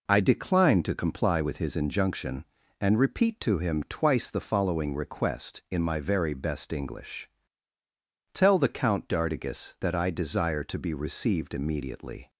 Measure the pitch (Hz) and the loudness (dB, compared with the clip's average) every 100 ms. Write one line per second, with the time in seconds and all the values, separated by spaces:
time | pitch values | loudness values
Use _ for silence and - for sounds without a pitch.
0 | - 101 98 120 - 185 180 98 80 - | 4 4 4 2 2 4 6 4 2 -2
1 | 85 - 104 85 73 69 80 82 76 98 | -2 0 0 2 0 -2 -4 0 0 0
2 | 95 - 69 67 - _ _ _ 101 107 | 0 -2 -6 -8 -12 _ _ _ 2 4
3 | 135 - 226 220 - 87 87 78 - - | 2 2 -2 0 -2 0 0 -2 -4 0
4 | 151 131 - 95 - 104 95 82 73 71 | 2 2 0 -6 -2 0 0 0 -2 -4
5 | 73 - 104 60 - - _ 90 82 80 | -6 -2 -2 -2 -10 -16 _ -2 -2 -2
6 | 76 98 80 69 78 73 - 76 65 53 | 0 0 0 -2 -4 -4 -6 -6 -6 -8
7 | - - - _ _ _ _ _ _ _ | -12 -16 -16 _ _ _ _ _ _ _
8 | _ _ _ - 190 190 139 - 120 101 | _ _ _ 2 4 6 2 2 0 0
9 | - 85 82 76 67 - - - 90 85 | 0 0 0 -2 -4 -6 -12 -4 -2 0
10 | 90 82 78 95 85 76 - 85 85 73 | 0 -2 -2 0 0 -2 -4 -4 -4 -4
11 | 76 - 120 87 73 - 76 76 65 55 | -4 -2 0 0 -2 -4 -2 -2 -4 -8
12 | 65 55 - | -10 -12 -14